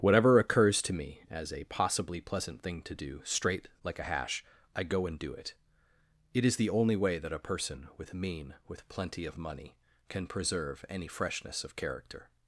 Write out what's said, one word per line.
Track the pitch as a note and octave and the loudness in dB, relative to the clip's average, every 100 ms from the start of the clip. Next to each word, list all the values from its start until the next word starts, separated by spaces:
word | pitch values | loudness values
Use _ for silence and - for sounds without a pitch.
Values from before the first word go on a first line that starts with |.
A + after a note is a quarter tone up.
Whatever | F#2+ G#2+ B2 B2 | 8 8 10 8
occurs | - - G#2 - | 8 6 6 6
to | - | 0
me | F2+ C#2 C#2+ - | -4 -4 -10 -10
as | E2 D#2 | -8 -6
a | D2 | -8
possibly | D#2+ - F#2 - E2+ F2 | -8 0 0 0 -2 -6
pleasant | - - - B1 | -4 -6 -6 -6
thing | F2+ E2 | -6 -6
to | - | -8
do, | - C#2 C2+ | -10 -8 -10
straight | - - F2+ F#2 - _ | -4 0 0 0 -8 _
like | F2+ - | -8 -6
a | |
hash, | - D2+ B1+ - - - _ | -4 -2 -2 -6 -8 -20 _
I | - | -6
go | F2 F#2+ F2+ | -2 0 0
and | D#2 | -4
do | C#2+ | -8
it. | B1+ - - _ _ _ _ _ _ _ | -8 -14 -16 _ _ _ _ _ _ _
It | B2+ | 2
is | B2 | 2
the | - G#2+ | 4 2
only | G#2 A2+ | 4 4
way | G2+ G2 E2+ | 4 2 0
that | D#2+ | -4
a | D#2 | -6
person | - F#2 - C#2 C#2 - | -4 -4 -4 -8 -14 -14
with | - | -10
mean, | F#2 F#2 E2 C#2 - - | -6 -4 -6 -10 -16 -14
with | F2 - | -16 -10
plenty | - F2+ - | -8 -6 -6
of | D#2+ - | -8 -8
money, | E2 D2 D2 _ _ _ _ | -10 -10 -14 _ _ _ _
can | G2 | -8
preserve | F2+ G2 F2+ F2+ D2 C#2+ - | -6 -4 -2 -2 -4 -8 -8
any | F#2+ E2 | -8 -8
freshness | - F2+ - - - | -4 -4 -4 -8 -10
of | - | -10
character. | - D#2 C2 - - - _ | -6 -6 -6 -10 -18 -18 _